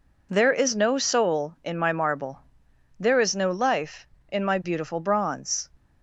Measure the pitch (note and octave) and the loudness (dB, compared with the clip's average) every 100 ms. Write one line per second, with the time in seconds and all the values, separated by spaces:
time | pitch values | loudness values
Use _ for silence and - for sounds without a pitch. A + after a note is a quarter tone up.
0 | _ _ _ F#3+ B3 - C4+ G#3+ G#3+ C4+ | _ _ _ 2 4 4 0 2 0 2
1 | - A#3+ G3+ D#3 D3 - - E3+ E3 E3 | 0 2 2 2 -2 -6 -6 -2 0 0
2 | D#3 D3 C3+ C3+ - _ _ _ _ - | 0 -2 -6 -12 -20 _ _ _ _ -4
3 | G3+ C4 G#3 G3 F#3 F3+ C4 F#3+ D#3 - | 2 2 2 0 -2 0 0 0 -4 -12
4 | - - _ G3+ G3 F#3+ F3+ E3 D3+ E3+ | -20 -20 _ -4 0 -2 -2 -4 -4 -4
5 | F3 G#3 F#3 C#3 C#3 - - - _ _ | 0 0 0 -4 -6 -6 -8 -18 _ _